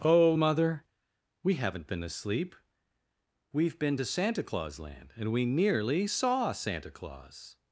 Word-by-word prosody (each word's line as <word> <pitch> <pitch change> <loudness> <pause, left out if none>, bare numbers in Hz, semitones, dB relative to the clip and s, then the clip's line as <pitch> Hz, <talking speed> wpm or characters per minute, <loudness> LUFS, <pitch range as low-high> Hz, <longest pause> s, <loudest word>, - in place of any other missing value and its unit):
"Oh, 165 +1 +7
Mother, 160 0 +2 0.6
we 195 +2 +3
haven't 95 - -4
been 85 -3 -5
asleep. 105 - -4 1.0
We've 165 +2 0
been 145 -3 0
to 135 - -2
Santa 205 - 0
Claus 75 -4 -6
Land, 75 -3 -15
and 110 -1 -3
we 125 +1 +2
nearly 160 - +2
saw 250 +4 +1
Santa - - -5
Claus!" - - -15
150 Hz, 140 wpm, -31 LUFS, 105-170 Hz, 1.0 s, Oh